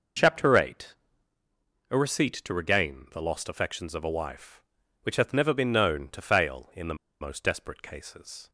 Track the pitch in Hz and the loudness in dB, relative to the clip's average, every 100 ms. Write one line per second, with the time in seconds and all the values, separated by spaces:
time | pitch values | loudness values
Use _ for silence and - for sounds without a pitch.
0 | _ - 135 - 143 117 69 - - _ | _ 4 4 6 6 6 4 -8 -20 _
1 | _ _ _ _ _ _ _ _ _ 131 | _ _ _ _ _ _ _ _ _ 0
2 | 139 - 135 - - 90 80 98 78 67 | 0 0 0 -2 -6 -4 2 2 2 -4
3 | - 85 82 78 - - 90 - 85 82 | -14 -6 -4 -4 -8 -4 -6 -4 -8 -6
4 | 80 80 76 67 - - _ _ _ _ | -4 -4 -6 -10 -20 -20 _ _ _ _
5 | 139 - 120 135 151 135 123 113 98 73 | -4 -2 0 2 0 0 2 4 2 0
6 | 69 - - 98 78 65 - - 82 78 | -8 -16 2 2 2 -4 -14 -10 -8 -8
7 | _ _ 73 67 95 85 - - - - | _ _ -12 -4 -4 -4 -10 -14 -16 -16
8 | - 85 - - - | -16 -20 -18 -18 -18